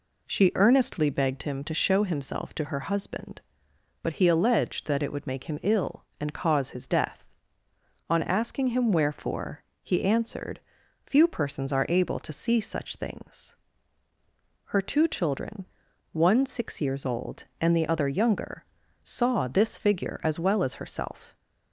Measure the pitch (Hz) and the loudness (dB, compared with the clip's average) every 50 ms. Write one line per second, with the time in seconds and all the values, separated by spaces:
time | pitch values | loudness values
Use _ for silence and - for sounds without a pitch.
0 | _ _ _ _ _ - - - 196 180 - - 196 233 262 269 - - - - | _ _ _ _ _ -10 2 4 4 4 6 6 6 6 6 4 2 0 0 0
1 | 156 147 135 - 135 135 131 - - 151 139 135 139 - 156 - - - 190 196 | 0 2 2 0 0 0 -2 -4 -4 -4 -4 -4 -4 -4 -2 -2 0 2 2 2
2 | 208 180 170 143 143 - - - - - - - 147 - 156 139 - - 202 202 | 2 0 -2 -4 -4 -4 -4 -4 -6 -6 -4 -6 -4 -2 -4 -6 -2 -2 -2 -4
3 | 196 - - - - - - - _ _ _ _ _ _ _ _ _ _ _ _ | -4 -4 -8 -10 -8 -10 -14 -16 _ _ _ _ _ _ _ _ _ _ _ _
4 | - 120 - - 185 170 170 160 185 247 240 160 123 - - - - - 143 143 | -6 -6 0 2 4 4 4 4 4 4 2 2 0 -2 -6 -8 -4 -2 -2 0
5 | 147 - - 143 - - 131 131 - - 151 - - 202 220 208 147 95 - - | 0 -2 -4 -6 -4 -4 -6 -6 -4 -6 -6 -2 0 0 0 2 0 -2 -6 -10
6 | _ _ _ _ 151 147 - - - 165 156 143 131 - - 123 - - 180 156 | _ _ _ _ -6 -6 -6 -2 0 2 2 2 0 -2 -8 -12 -4 0 0 0
7 | - - - - - - _ _ _ _ _ _ _ _ _ _ _ _ _ _ | 0 -2 -8 -20 -20 -20 _ _ _ _ _ _ _ _ _ _ _ _ _ _
8 | _ _ 170 165 - - 180 208 233 - - - 262 254 226 254 247 226 185 160 | _ _ 0 0 0 0 0 -2 -2 -4 -4 -2 -2 0 0 0 2 2 2 2
9 | 151 147 151 - - - 85 87 87 - 147 - _ _ _ _ _ - 180 - | 2 0 -2 -4 -6 -4 -4 -4 -6 -6 -8 -12 _ _ _ _ _ -2 0 2
10 | - 196 220 233 226 - - - - - - - _ _ _ _ _ _ _ _ | 2 2 2 2 0 -2 -6 -8 -8 -8 -10 -10 _ _ _ _ _ _ _ _
11 | _ - - 285 330 339 - - 147 143 - - 135 135 139 135 - - 170 185 | _ 2 4 4 4 4 4 -2 -2 -2 -2 -4 -4 0 0 0 0 2 2 2
12 | 185 - - - - - 160 - - - 233 233 - - - - - - - - | 2 0 -2 -4 -4 -6 -8 -6 0 0 2 2 0 -2 -6 -6 -6 -6 -6 -6
13 | - - - - - - - - - - - _ _ _ _ _ _ _ _ _ | -6 -6 -6 -10 -14 -16 -16 -16 -16 -16 -18 _ _ _ _ _ _ _ _ _
14 | _ _ _ _ _ _ _ _ _ _ _ _ _ - - 196 196 - - 285 | _ _ _ _ _ _ _ _ _ _ _ _ _ 0 0 0 0 2 2 2
15 | 320 320 - - 180 151 139 - - - - - 180 _ _ _ _ _ _ _ | 2 2 2 0 0 0 0 -2 -4 -8 -8 -10 -12 _ _ _ _ _ _ _
16 | _ _ - 160 160 175 214 254 269 - - - 220 - - - 151 135 135 139 | _ _ 0 2 4 4 4 4 2 0 -2 -4 -4 -6 -4 -2 -2 -2 -2 -2
17 | - 131 123 117 - - 131 - - _ _ _ 165 170 170 165 160 - 165 156 | -2 -2 -2 -2 -4 -6 -10 -10 -16 _ _ _ 2 4 4 4 2 2 0 0
18 | 143 139 135 170 226 240 202 - - - - - _ _ _ _ _ _ _ _ | 0 0 0 2 2 2 2 0 -2 -8 -10 -14 _ _ _ _ _ _ _ _
19 | _ - - - 240 254 254 185 131 127 131 185 220 - - - - 208 208 - | _ -8 -2 0 0 2 2 0 -2 2 2 2 2 2 0 0 0 0 2 2
20 | - - - - - 160 151 - 165 185 208 214 160 127 - - 170 - - - | -2 -6 -6 -2 -2 -2 0 0 0 0 2 2 0 0 -2 -6 -8 -6 -4 -4
21 | - - - - - - _ _ _ _ _ _ _ _ | -4 -6 -8 -14 -18 -20 _ _ _ _ _ _ _ _